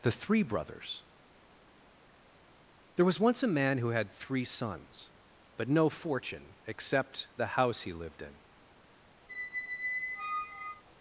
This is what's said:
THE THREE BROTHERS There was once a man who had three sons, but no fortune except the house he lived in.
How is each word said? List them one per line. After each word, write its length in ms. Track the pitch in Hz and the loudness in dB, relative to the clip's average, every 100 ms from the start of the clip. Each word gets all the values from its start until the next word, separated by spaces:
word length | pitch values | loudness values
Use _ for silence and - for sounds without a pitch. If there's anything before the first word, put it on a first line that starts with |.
THE 100 | 123 | 2
THREE 320 | - - 220 | 0 2 2
BROTHERS 600 | 151 101 76 - - - - - - - - - - - - - - - - - - - - - - | 2 -2 -4 -10 -10 -12 -14 -20 -20 -20 -20 -20 -20 -20 -20 -20 -20 -20 -20 -20 -20 -20 -20 -20 -6
There 100 | - | 4
was 140 | 180 156 | 4 6
once 240 | 220 240 | 4 4
a 40 | 226 | 2
man 300 | 151 135 135 | 4 4 4
who 120 | 117 | 2
had 220 | 117 101 | 2 0
three 320 | - - 131 | -6 -4 -2
sons, 680 | 123 - 117 82 - - - - - - - - | 0 -2 -2 -6 -10 -14 -14 -20 -20 -20 -16 -6
but 120 | 117 | 2
no 200 | 156 156 | 4 4
fortune 680 | - 170 127 - 80 69 - - | 2 -4 -2 -4 -10 -14 -14 -12
except 580 | 107 - 139 131 - - - | -4 2 2 0 -8 -10 -4
the 200 | 110 - | 0 4
house 240 | 127 113 | 2 2
he 120 | - | -6
lived 300 | 82 82 - | -8 -10 -10
in. 160 | 73 71 - - - - - - - - - 988 1017 1017 1017 1017 1017 1017 1017 1047 1077 1077 1077 1077 1077 1077 - - | -16 -16 -20 -20 -20 -20 -20 -20 -20 -20 -12 -10 -8 -8 -8 -4 -2 -2 -4 -6 -4 -4 -6 -10 -12 -12 -20 -20